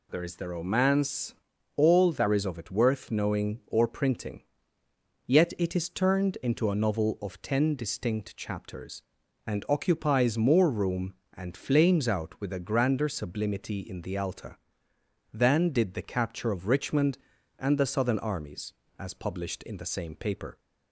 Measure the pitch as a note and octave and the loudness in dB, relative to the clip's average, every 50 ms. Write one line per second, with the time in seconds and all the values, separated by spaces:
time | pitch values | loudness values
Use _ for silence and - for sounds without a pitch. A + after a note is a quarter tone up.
0 | _ _ - F2+ F2 F2 - - F#2 F2 F2 E2+ E2+ F#2 G#2 A#2+ C3 C#3 C#3+ C#3+ | _ _ -8 -6 -6 -8 -8 -8 -8 -8 -6 -6 -2 0 2 2 4 4 4 2
1 | C#3+ C#3 - - - - - _ _ _ _ _ _ _ _ - D3 E3 F3 F3+ | 0 -2 -4 -8 -10 -10 -14 _ _ _ _ _ _ _ _ 4 6 6 6 6
2 | F#3 F3+ D#3 - A2+ G#2 G#2 G2+ F#2+ F#2+ E2 E2+ - - F2+ G2+ A#2+ B2+ C#3 C3+ | 6 4 2 2 2 4 4 2 2 -2 -6 -6 -10 -2 2 4 4 4 4 2
3 | - - A#2 G#2+ G#2 G#2 G#2 G#2 G#2 G#2 A2 A#2+ _ _ - A2 A#2 A2+ - - | -4 -4 -2 0 2 2 2 2 0 -2 -2 -6 _ _ 2 2 2 2 0 0
4 | C#3+ C3+ B2 - - - - - _ _ _ _ _ _ _ _ _ _ _ _ | 0 0 0 -2 -6 -10 -10 -12 _ _ _ _ _ _ _ _ _ _ _ _
5 | _ _ _ _ _ - B2+ D3 E3+ E3+ - - F3 E3 - F3 - - _ - | _ _ _ _ _ 4 4 4 4 4 2 -2 -2 0 0 -4 -4 -4 _ 0
6 | F#3 F#3 F#3+ F#3+ G3 G3 F3+ - - B2 A2+ - A#2+ G#2 G2 G#2 G#2+ G#2+ G#2 A2+ | 2 2 2 2 0 0 -2 -2 -2 -2 -2 0 0 0 2 2 2 0 2 2
7 | G#2+ A2 G#2 - G#2+ G2 - - - - C#3 C3+ D3+ D#3 D3+ C3 A#2 - - - | 0 0 -2 -4 -8 -10 -10 -12 -6 -2 0 2 2 2 0 -2 -4 -6 -6 -4
8 | - A#2+ A2 A2 G#2 - - - - - G2 F2+ - - - C#2+ D2 - - - | -2 -2 -2 -2 -6 -10 -14 -14 -8 -8 -8 -8 -8 -12 -12 -12 -12 -12 -14 -18
9 | _ _ _ _ _ _ _ _ _ - G#2 G#2 - - C#3+ - - - E3 - | _ _ _ _ _ _ _ _ _ -4 -4 -4 0 0 -2 0 2 0 0 2
10 | - D3+ C#3 C3 B2+ A#2+ G#2+ A2+ A2 B2+ D#3 F#3 F#3 D#3 A#2+ G#2 G2 F#2+ F2+ F2+ | 2 2 2 4 2 2 2 2 4 4 6 6 4 4 2 0 0 0 0 -2
11 | F#2 F#2+ - _ _ _ - - F#2 F#2 - - - - C3 D3+ E3 F3+ F#3 D#3+ | -4 -6 -8 _ _ _ -12 -10 -10 -10 -10 -12 -4 2 4 4 6 4 4 2
12 | B2 A#2 G2+ F2 D#2+ - - _ G#2 F#2 F#2+ F#2+ F2+ G2 G#2+ A#2 B2 C3 C3+ B2+ | 2 0 0 -2 -2 -6 -8 _ -8 -6 -6 -6 -4 0 0 2 2 2 2 0
13 | D3+ D3 - - A2 F2 F2+ G#2 G#2+ G#2+ G2+ G2 - - G#2 G2 F#2 - F#2 F2+ | 0 -4 -2 -6 -8 -6 -2 -2 -2 0 -2 -4 -4 -4 -6 -4 -4 -6 -8 -8
14 | D#2+ F#2 F#2+ G2 G2 F#2+ F2+ - - - - _ _ _ _ _ _ _ _ _ | -6 -4 -4 -2 -2 -4 -6 -8 -14 -16 -16 _ _ _ _ _ _ _ _ _
15 | _ _ _ _ _ _ - G#2+ B2 B2 C#3+ D#3+ F3 F3 C3+ B2 A2+ F#2 F#2 G2 | _ _ _ _ _ _ -2 2 4 4 4 4 2 2 2 2 0 0 -2 -10
16 | - - - B2+ A#2 A2 - - - A#2 G2+ F2+ F2+ G2 B2+ C#3+ - - - C#3+ | -10 -4 -2 -2 -2 -2 -4 -4 -2 -2 -2 -2 2 0 0 0 0 -2 0 2
17 | C#3+ C#3+ C3 - _ _ _ _ _ _ _ _ - C#3 D3 C#3 C#3 C3 - C#3+ | 2 0 -2 -4 _ _ _ _ _ _ _ _ 0 0 2 2 2 0 0 0
18 | B2+ A#2+ A2 - - A2 G2 E2+ D2+ C#2+ C#2+ - - - _ _ _ _ _ - | 0 0 0 0 -2 -2 -4 -4 -6 -8 -12 -14 -14 -14 _ _ _ _ _ -10
19 | G2 F#2 - _ - G#2 F2+ F2+ E2+ E2+ - - - - G#2+ F2+ - - - F2+ | -10 -10 -10 _ -6 -6 -4 -4 -6 -6 -6 -10 -10 -12 -10 -8 -8 -6 -6 -6
20 | F2 D#2+ D#2 _ - G#2+ G2 - - C#2 - _ _ _ _ _ _ _ | -6 -6 -8 _ -4 -4 -4 -4 -6 -12 -12 _ _ _ _ _ _ _